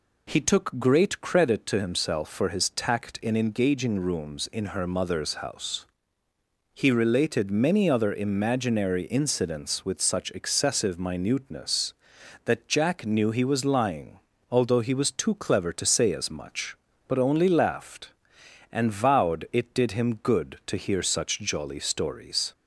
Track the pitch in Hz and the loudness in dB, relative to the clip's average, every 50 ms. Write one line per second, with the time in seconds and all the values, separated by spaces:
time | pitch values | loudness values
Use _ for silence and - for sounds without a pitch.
0 | _ _ _ _ _ - - 170 - - 202 190 - - - 127 117 127 131 160 | _ _ _ _ _ -2 -2 0 2 4 2 2 2 -2 -6 0 4 4 6 6
1 | 196 - - - - - - 180 160 127 110 95 _ - - 98 101 90 90 - | 4 2 0 -8 -6 2 4 4 4 4 2 0 _ -2 -2 -2 0 -2 -2 -4
2 | - - 85 78 78 - - - 104 87 95 92 - - _ - - - 120 117 | -2 -2 -2 -2 -4 -6 -2 -2 -2 0 0 -2 -2 -2 _ -4 0 0 0 0
3 | - - - - - 113 110 110 110 110 107 - 123 139 147 127 127 120 104 95 | -2 -10 -14 -8 -4 -2 0 0 0 0 0 2 2 2 2 0 0 -2 0 0
4 | 90 90 90 80 76 76 73 73 - - - 90 104 95 87 98 90 87 90 90 | 0 0 -2 -2 -4 -8 -8 -10 -10 -8 -6 -6 -6 -4 -4 -4 -4 -2 -2 -2
5 | 92 87 87 78 76 - - - - 58 - - - - - - - _ _ _ | 0 0 -2 -2 -2 -4 -6 -8 -8 -10 -10 -10 -8 -8 -8 -10 -10 _ _ _
6 | _ _ _ _ _ _ _ _ _ _ _ _ _ _ _ - - 139 123 117 | _ _ _ _ _ _ _ _ _ _ _ _ _ _ _ 2 2 4 4 4
7 | 117 113 117 131 156 156 - 131 101 98 101 104 120 151 196 214 202 170 135 117 | 4 4 4 2 2 2 0 -2 -2 0 0 2 2 4 4 2 4 4 2 2
8 | 110 104 - - 101 101 98 98 104 113 123 131 120 127 113 107 101 92 92 90 | 2 0 -2 -2 -2 -2 0 0 0 0 0 0 0 0 0 0 0 0 0 -2
9 | 87 - - 131 151 139 - - 95 82 80 73 71 - - - - 95 92 - | -2 -2 -2 -2 0 0 -2 -2 -2 -4 -4 -8 -6 -6 -8 -6 -4 -6 -4 -2
10 | - - - - - - - 95 - - - - - 139 123 - - 98 87 85 | -2 -2 -2 -2 -6 -8 -12 -10 -6 -4 -2 0 0 0 0 0 -2 -2 -2 -4
11 | 92 90 90 90 90 104 127 135 131 _ - - - - - - - - - _ | -4 -4 -4 -2 0 0 -2 -2 -4 _ -14 -12 -6 -4 -4 -4 -4 -6 -8 _
12 | _ _ - - - - - - _ - 117 - _ _ - 151 156 170 180 - | _ _ -20 -20 -20 -20 -20 -8 _ -2 -2 -2 _ _ 0 2 2 0 -2 -4
13 | - 107 107 110 107 110 110 123 127 131 143 131 127 139 139 131 113 101 82 73 | -2 0 2 2 2 2 2 0 0 0 0 0 0 2 2 2 2 0 -2 -6
14 | 65 50 69 - _ _ _ _ _ _ 123 127 123 117 123 123 113 120 131 131 | -12 -16 -20 -20 _ _ _ _ _ _ 2 2 4 6 4 2 2 0 0 0
15 | 143 - - - - - 104 - - - 135 101 85 85 - - - - - - | 0 -2 -2 -2 -2 -2 -2 -2 0 2 2 2 2 -2 -6 -2 0 0 2 4
16 | 123 101 80 65 62 - 80 71 62 - _ - - - - _ _ _ _ _ | 4 2 2 -2 -6 -8 -8 -10 -12 -10 _ -8 -8 -8 -12 _ _ _ _ _
17 | _ - 131 127 123 135 147 156 175 190 175 151 120 92 71 - - - - - | _ -4 0 2 2 2 4 4 4 4 4 4 4 2 0 -4 -12 -16 -18 -20
18 | - - _ _ _ _ _ - - - - - - _ - 110 117 113 101 98 | -20 -20 _ _ _ _ _ -20 -20 -20 -20 -20 -20 _ -2 0 0 0 0 2
19 | 113 135 139 127 98 85 82 80 - - - 120 120 _ _ - 123 110 95 120 | 2 4 4 6 4 2 0 -2 -4 -2 -2 -2 -2 _ _ 0 0 2 0 0
20 | 117 120 113 104 - - 117 90 76 67 - - _ - - 92 - - 101 90 | 0 0 -2 0 2 2 2 2 0 -4 -12 -16 _ -8 -8 -6 -2 -2 -2 0
21 | 85 - - 95 - - - - 104 - - 80 73 69 71 73 - - - - | 0 -2 -2 -2 -2 -4 -6 -6 -4 -6 -4 -4 -6 -8 -8 -8 -6 -6 -4 -2
22 | 87 73 62 58 - - - - - - _ _ _ | -4 -4 -4 -8 -16 -6 -4 -4 -4 -4 _ _ _